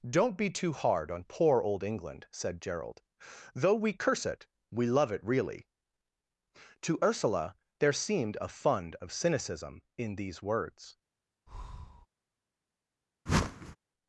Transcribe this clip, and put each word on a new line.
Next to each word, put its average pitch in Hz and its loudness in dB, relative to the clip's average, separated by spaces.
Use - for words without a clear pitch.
"Don't 185 4
be 202 0
too 170 -2
hard 87 2
on 87 -6
poor 147 4
old 101 0
England," 85 -6
said 87 -6
Gerald. 76 -6
"Though 175 4
we 214 2
curse - 0
it, - -6
we 120 2
love 127 4
it 92 -4
really." 110 -2
To 165 0
Ursula, 101 0
there 147 6
seemed 139 -2
a 95 -4
fund 95 0
of - -12
cynicism 87 -2
in 107 -4
these 95 -6
words. 101 -4